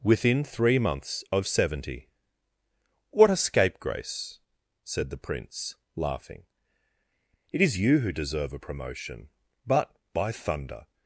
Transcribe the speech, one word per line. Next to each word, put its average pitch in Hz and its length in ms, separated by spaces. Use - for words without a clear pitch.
"Within 120 400
three 120 360
months 78 520
of 95 160
seventy." 73 600
"What 208 200
a 190 60
scapegrace!" - 1040
said - 280
the 67 60
Prince, - 580
laughing. 71 500
"It 147 100
is 139 160
you 123 220
who 107 140
deserve 73 400
a 71 60
promotion, 64 720
but, 127 300
by 101 180
thunder! 69 580